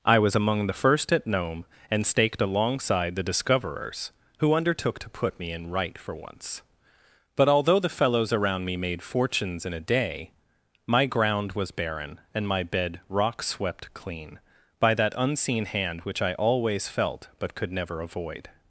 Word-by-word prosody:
"I 115 - +8
was 105 -1 +4
among 105 -1 +2
the 95 - -1
first 145 - +4
at 165 - +2
Nome 85 -5 -2 0.3
and 105 0 +2
staked 110 0 +3
alongside 100 -4 +1
the 95 -2 -3
discoverers, - - 0 0.3
who 155 0 +5
undertook 165 0 0
to - - -12
put - - -3
me 85 -1 -6
in 85 0 -8
right 90 -1 -2
for - - -10
once; - - -10 0.7
but 140 - +6
although 145 +6 +6
the 175 -5 -3
fellows 120 -3 +3
around 100 -4 +1
me 90 0 -2
made 90 -1 -4
fortunes 100 -9 -1
in 95 - -5
a 80 - -7
day, 80 - -1 0.6
my 120 +4 +5
ground 105 -5 +1
was 95 -1 -3
barren 80 -2 -6
and 110 -1 -2
my 95 -2 0
bed 90 -1 -3
rock 105 +4 0
swept - - -4
clean 80 -2 -11 0.4
by 115 -1 +5
that 110 -2 +2
unseen 130 -3 0
hand 95 -5 -2
which 100 +2 -5
I 90 -2 +1
always 115 -2 +1
felt - - -3
but - - -6
could - - -5
never 85 -3 -5
avoid. 85 0 -9
100 Hz, 175 wpm, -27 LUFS, 90-115 Hz, 0.7 s, I